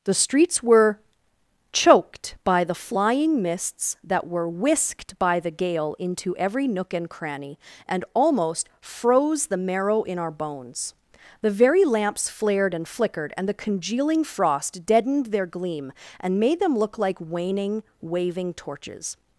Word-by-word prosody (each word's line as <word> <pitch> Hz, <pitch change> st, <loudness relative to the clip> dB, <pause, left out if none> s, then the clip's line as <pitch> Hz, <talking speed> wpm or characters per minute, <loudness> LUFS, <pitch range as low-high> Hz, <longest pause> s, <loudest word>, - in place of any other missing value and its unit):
The 195 Hz, -, +2 dB
streets 330 Hz, -, +4 dB
were 220 Hz, -3 st, +7 dB, 0.7 s
choked 300 Hz, -, +5 dB
by 180 Hz, -2 st, +4 dB
the 180 Hz, +1 st, -3 dB
flying 235 Hz, -, +1 dB
mists 170 Hz, +1 st, -2 dB
that 185 Hz, -3 st, -1 dB
were 170 Hz, 0 st, -3 dB
whisked 260 Hz, -, 0 dB
by 175 Hz, -2 st, +2 dB
the 170 Hz, 0 st, -5 dB
gale 160 Hz, -3 st, -3 dB
into 180 Hz, 0 st, -5 dB
every 255 Hz, +10 st, -1 dB
nook 185 Hz, -4 st, -4 dB
and 170 Hz, -1 st, -4 dB
cranny, 145 Hz, -2 st, -9 dB, 0.3 s
and 185 Hz, -, -3 dB
almost 230 Hz, -, +2 dB
froze 285 Hz, +5 st, +2 dB
the 195 Hz, -, -2 dB
marrow 190 Hz, +4 st, 0 dB
in 180 Hz, -1 st, -6 dB
our 165 Hz, -1 st, -4 dB
bones. 145 Hz, -5 st, -7 dB, 0.5 s
The 215 Hz, -, +2 dB
very 255 Hz, -, +6 dB
lamps 215 Hz, -, 0 dB
flared 195 Hz, -3 st, 0 dB
and 165 Hz, -1 st, -6 dB
flickered, 175 Hz, -10 st, -3 dB
and 185 Hz, -, -4 dB
the 205 Hz, -, -1 dB
congealing 235 Hz, -, -1 dB
frost 180 Hz, -, -1 dB
deadened 240 Hz, +5 st, +3 dB
their 210 Hz, -3 st, -1 dB
gleam 170 Hz, -6 st, -7 dB, 0.3 s
and 185 Hz, +2 st, -1 dB
made 270 Hz, +10 st, +2 dB
them 340 Hz, -, +2 dB
look 215 Hz, +1 st, -2 dB
like 190 Hz, -3 st, -1 dB
waning, 195 Hz, +5 st, -4 dB, 0.2 s
waving 180 Hz, +1 st, -4 dB
torches. 145 Hz, -2 st, -10 dB
190 Hz, 150 wpm, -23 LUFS, 175-230 Hz, 0.7 s, were